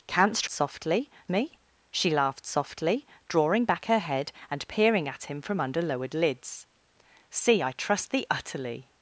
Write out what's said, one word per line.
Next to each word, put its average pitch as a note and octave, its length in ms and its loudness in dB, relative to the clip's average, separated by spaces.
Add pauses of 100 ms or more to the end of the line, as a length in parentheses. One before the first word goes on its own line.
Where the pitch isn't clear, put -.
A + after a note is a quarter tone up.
"Canst G3+ 420 2
softly D#3+ 600 -2 (160)
me?" G#3 300 -2 (320)
she - 220 0
laughed C#3 340 0
softly, D#3+ 600 -2 (200)
drawing F3 380 4
back - 200 0
her A3+ 120 4
head D3 340 -2 (200)
and C#3+ 160 -6
peering G#3+ 400 2
at - 160 -10
him C#3+ 180 -6
from G3 180 -4
under C#3 220 0
lowered C3 320 -2
lids. D3+ 540 -2 (600)
"See, A3+ 320 2
I C3 120 0
trust - 400 -2
thee - 180 -2
utterly!" C3 600 -6 (100)